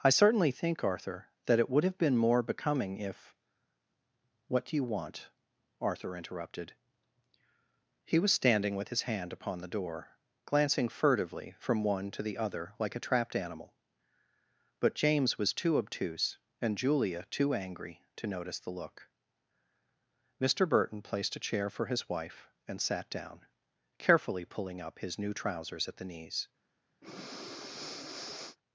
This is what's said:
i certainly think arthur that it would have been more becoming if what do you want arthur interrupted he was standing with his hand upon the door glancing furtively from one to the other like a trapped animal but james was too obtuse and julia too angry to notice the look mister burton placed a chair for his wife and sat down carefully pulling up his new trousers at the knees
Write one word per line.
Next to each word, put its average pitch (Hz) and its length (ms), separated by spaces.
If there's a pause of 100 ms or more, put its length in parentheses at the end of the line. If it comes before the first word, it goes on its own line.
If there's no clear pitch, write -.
i 135 60
certainly 208 420
think 165 320
arthur 95 460 (160)
that 117 140
it 117 100
would 143 140
have 185 140
been 139 200
more 117 240
becoming 113 560
if 101 380 (1120)
what 123 180
do - 100
you 143 80
want 92 460 (500)
arthur 92 380
interrupted 85 560 (1300)
he - 140
was 190 160
standing 104 420
with 98 140
his - 140
hand 92 280
upon 92 280
the 90 80
door 87 500 (280)
glancing 143 440
furtively 92 680
from 110 240
one 101 280
to 107 120
the 104 120
other 95 440
like 107 160
a 113 40
trapped - 360
animal 85 400 (1040)
but 117 160
james 151 420
was 104 160
too 165 240
obtuse - 640 (200)
and 107 200
julia 120 500
too 143 240
angry 90 500 (120)
to - 120
notice 90 300
the - 140
look 87 380 (1300)
mister 135 260
burton 117 380
placed - 320
a - 100
chair 104 240
for - 160
his 117 240
wife 85 380 (200)
and 95 140
sat 90 300
down 85 340 (540)
carefully 101 460
pulling 92 360
up 82 160
his 92 220
new 104 140
trousers 82 540
at - 100
the - 80
knees 82 420 (2250)